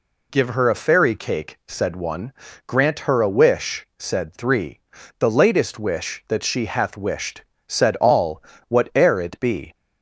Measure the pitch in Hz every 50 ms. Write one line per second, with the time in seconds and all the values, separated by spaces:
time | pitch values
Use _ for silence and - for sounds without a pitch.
0 | _ _ _ _ _ _ - 135 127 123 117 131 127 120 107 - - - 165 185
1 | 170 127 107 - - 123 98 78 78 - - _ _ - - - 107 92 82 90
2 | 85 82 78 85 101 131 _ _ - - - - _ - 117 127 139 151 147 -
3 | - - 135 120 110 101 95 117 156 139 92 80 - - - - - _ _ _
4 | - - - 95 85 78 _ - 117 127 135 110 87 69 - _ _ _ _ -
5 | - - _ _ - 117 107 127 175 226 202 175 117 - - - 107 101 85 80
6 | - - - - _ _ 110 104 - - - 127 113 101 - 123 110 98 - 104
7 | 95 98 78 73 - - - - _ _ _ _ _ _ - - 131 110 - -
8 | - 117 139 113 90 80 78 - _ - - - _ _ 117 120 120 - _ 135
9 | 165 175 117 95 87 85 - _ - 123 107 76 67 73 _ _ _ _ _ _